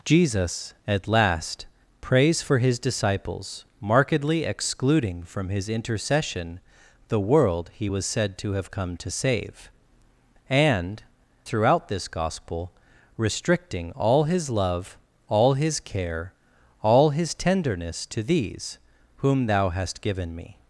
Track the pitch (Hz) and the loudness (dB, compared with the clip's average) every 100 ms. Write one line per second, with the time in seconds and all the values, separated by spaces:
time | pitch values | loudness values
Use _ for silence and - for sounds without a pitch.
0 | - 160 165 107 87 - - - - 101 | 6 4 6 2 -2 -4 -12 -12 -2 -2
1 | - 110 101 82 - - - _ _ _ | 2 4 4 2 -4 -12 -16 _ _ _
2 | - 131 147 160 - 135 127 120 131 - | 2 4 4 2 0 2 2 2 -2 0
3 | 104 98 - 95 95 - - _ 101 120 | 0 0 -4 -8 -10 -16 -18 _ 2 4
4 | 139 156 143 165 104 101 - - 127 156 | 4 0 0 -2 -2 -4 -6 -2 2 2
5 | 110 87 85 101 92 101 98 113 113 107 | 0 -6 -10 -8 -4 -4 -4 -6 -4 -6
6 | - 143 151 90 85 85 _ _ - _ | 0 -2 -2 -6 -8 -12 _ _ -20 _
7 | _ 110 98 156 113 85 85 - 101 98 | _ -2 2 4 4 0 -6 -6 -4 -2
8 | - 120 104 95 107 98 95 - 90 87 | -2 -2 -2 -4 -4 -4 -4 -6 -6 -6
9 | 92 - 135 110 95 - - _ _ _ | -8 -4 -2 -2 -4 -16 -20 _ _ _
10 | _ _ _ _ _ 135 151 104 87 110 | _ _ _ _ _ 2 4 2 -2 -10
11 | - _ _ _ - 113 113 165 - 95 | -16 _ _ _ -4 2 2 2 0 -8
12 | - - 80 - - 85 87 _ _ _ | -6 -4 -4 -6 -8 -8 -8 _ _ _
13 | _ - 110 - - 175 - 87 85 135 | _ -2 -2 -2 0 0 0 -8 -8 -2
14 | 107 139 151 180 143 110 92 87 92 - | 2 2 2 -2 -2 0 0 -2 -6 -18
15 | _ _ _ 107 123 139 156 147 - 101 | _ _ _ 4 4 4 0 -4 -6 -6
16 | 87 82 90 _ _ _ _ _ 107 120 | -4 -6 -8 _ _ _ _ _ 4 6
17 | 151 143 165 - 175 190 143 90 85 - | 6 2 -4 -2 0 0 0 -4 -6 -8
18 | - - 110 - 95 - - - _ _ | -8 -6 0 0 0 -8 -14 -16 _ _
19 | _ - 139 135 117 101 98 87 90 - | _ -2 2 2 2 2 2 0 -6 -4
20 | 107 92 85 82 - - | -4 -4 -6 -10 -14 -20